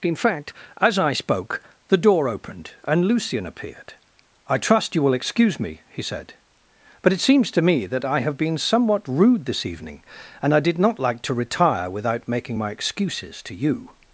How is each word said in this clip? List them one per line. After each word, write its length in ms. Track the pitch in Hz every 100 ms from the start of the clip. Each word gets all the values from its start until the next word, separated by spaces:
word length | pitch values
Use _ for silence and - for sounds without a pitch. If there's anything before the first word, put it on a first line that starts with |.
In 120 | 175
fact, 380 | 165 240 160 143 - - -
as 180 | 220 196
I 160 | 156
spoke 500 | 123 - 101 92 - - _ _
the 80 | 185
door 300 | 208 180 131
opened, 440 | 104 - 92 - -
and 200 | - 160
Lucien 400 | 185 240 - 117
appeared. 500 | 90 - 80 - - - _ _ _ _ -
"I 100 | 135
trust 380 | - 220 -
you 80 | 175
will 100 | 139
excuse 460 | 127 - - 233 151
me," 220 | 90 80 _
he 120 | -
said; 340 | - 90 - - _ _ _ _ _ _
"but 120 | -
it 60 | 185
seems 320 | - 277 208
to 100 | -
me 240 | 165 156
that 200 | 92 127
I 160 | 135 143
have 160 | 131 143
been 200 | 156 160
somewhat 500 | - 233 233 208 -
rude 380 | 131 226 233
this 200 | 131 98
evening, 380 | 92 80 78 73 _ - - -
and 120 | 143
I 40 | 151
did 200 | 151 165
not 200 | 202 214
like 220 | 127 117
to 100 | -
retire 560 | 123 120 - 175 101 90
without 380 | 98 117 117 -
making 320 | 120 - 110
my 140 | 107
excuses 680 | 104 - - 196 - - -
to 120 | -
you. 420 | 92 147 - - _ _